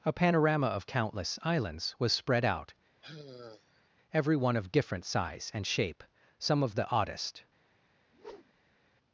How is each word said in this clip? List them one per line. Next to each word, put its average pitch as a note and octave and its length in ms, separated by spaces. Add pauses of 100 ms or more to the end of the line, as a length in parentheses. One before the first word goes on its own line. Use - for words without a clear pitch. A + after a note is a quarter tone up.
A D#3 100
panorama D#3 520
of G2+ 220
countless G#2+ 560
islands A2+ 560
was A#2+ 160
spread A#2+ 320
out, F2+ 280 (1400)
every D#3 240
one B2+ 180
of G2 160
different A#2 340
size - 500
and G2+ 100
shape, - 380 (340)
some C#3+ 260
of A2 120
the G#2+ 160
oddest. F#2+ 540 (1700)